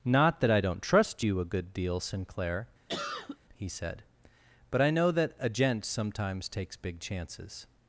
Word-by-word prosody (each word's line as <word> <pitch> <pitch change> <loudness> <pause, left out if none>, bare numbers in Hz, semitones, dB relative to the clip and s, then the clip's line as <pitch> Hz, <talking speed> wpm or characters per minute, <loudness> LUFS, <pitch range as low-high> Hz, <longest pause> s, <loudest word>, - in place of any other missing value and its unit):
"Not 140 +6 +5
that 125 -3 +5
I 105 -2 +6
don't 95 -3 -2
trust 210 - +4
you 100 -5 +1
a 90 - -1
good 90 +1 -5
deal, 90 -1 -2
Sinclair," 95 +1 -4 0.9
he 95 - -8
said, 85 - -7 0.7
"but 125 - +1
I 140 +2 +7
know 165 +3 +4
that 165 -3 +2
a 120 -2 0
gent 120 -2 +2
sometimes 100 -4 -3
takes 95 -2 -7
big 85 -3 -9
chances." 90 -2 -9
105 Hz, 165 wpm, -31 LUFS, 90-130 Hz, 0.9 s, I